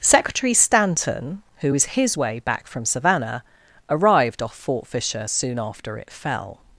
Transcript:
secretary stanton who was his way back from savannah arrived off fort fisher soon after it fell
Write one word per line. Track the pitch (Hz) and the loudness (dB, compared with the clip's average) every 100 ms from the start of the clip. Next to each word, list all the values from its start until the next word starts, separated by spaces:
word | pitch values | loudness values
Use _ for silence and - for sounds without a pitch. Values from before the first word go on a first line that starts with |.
secretary | - 277 - - 254 | 6 4 4 -2 0
stanton | 233 - 226 202 165 - - 127 196 _ _ | 2 4 4 2 0 -2 -4 -8 -12 _ _
who | 143 | 0
was | 139 | 0
his | - - 254 | 0 0 0
way | 156 120 113 | 0 -4 -4
back | - 117 - | -4 -4 -6
from | 127 | -8
savannah | 110 127 165 180 113 117 _ _ _ _ - | -6 0 2 2 -2 -8 _ _ _ _ -4
arrived | 151 208 180 120 - | 2 6 6 4 -2
off | 113 | -8
fort | - - 123 - | -6 -4 -4 -4
fisher | 123 - 110 | -6 -4 -6
soon | 107 - 131 120 | -6 -4 -4 -4
after | 110 - - 107 | -6 -8 -10 -10
it | - | -12
fell | - 156 127 98 - _ | -8 -4 -4 -6 -16 _